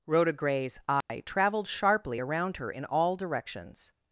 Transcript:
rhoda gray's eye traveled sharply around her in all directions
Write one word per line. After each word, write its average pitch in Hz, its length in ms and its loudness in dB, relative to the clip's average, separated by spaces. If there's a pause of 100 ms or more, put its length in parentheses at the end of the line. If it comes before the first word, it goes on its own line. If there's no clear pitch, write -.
rhoda 165 260 6
gray's 139 540 0
eye 139 380 0
traveled 202 420 0
sharply 196 540 2
around 160 380 -2
her 120 140 -4
in 135 160 -6
all 170 300 2
directions 143 760 -6 (200)